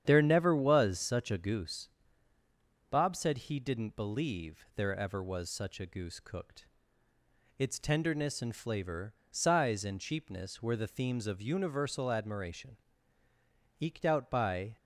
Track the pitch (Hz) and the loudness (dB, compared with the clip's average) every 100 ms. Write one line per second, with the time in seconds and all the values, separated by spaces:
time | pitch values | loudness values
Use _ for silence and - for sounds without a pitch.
0 | - 147 151 165 175 156 135 151 107 90 | 8 6 8 6 6 4 6 6 6 0
1 | - 120 - 98 95 107 80 - - _ | -2 -2 0 -2 0 -2 -4 -10 -12 _
2 | _ _ _ _ _ _ _ _ _ 139 | _ _ _ _ _ _ _ _ _ 2
3 | 180 175 165 131 - 147 127 120 110 - | 2 2 -2 -2 -4 -4 -2 -2 -2 -4
4 | 104 110 156 92 80 - - - 101 98 | -4 -2 -2 -4 -8 -12 -12 -2 -2 0
5 | 101 98 92 92 87 - 101 - 92 95 | -2 -4 -4 -4 -6 -6 -8 -8 -10 -8
6 | 87 - - 87 - - - _ _ _ | -8 -10 -10 -12 -12 -20 -20 _ _ _
7 | _ _ _ _ _ - 135 - - 151 | _ _ _ _ _ -4 -4 -2 0 2
8 | 165 151 147 - 120 - 120 107 90 85 | 2 0 -2 -2 -6 -4 -2 -2 -2 -6
9 | 101 _ _ - 165 170 131 107 101 98 | -8 _ _ 0 4 4 4 0 -2 -6
10 | - 156 - 90 92 - 117 117 110 - | -6 -6 -6 -10 -10 -6 -2 -2 -2 -2
11 | 127 123 104 95 110 180 185 139 143 - | -2 -2 -2 -4 -2 -2 -2 -2 -2 -2
12 | 127 113 107 104 90 85 131 113 _ _ | 0 0 -2 -6 -6 -8 -16 -20 _ _
13 | _ _ _ _ _ _ _ _ 160 - | _ _ _ _ _ _ _ _ -6 0
14 | 170 151 127 127 107 90 101 113 | 2 2 2 0 2 0 -4 -10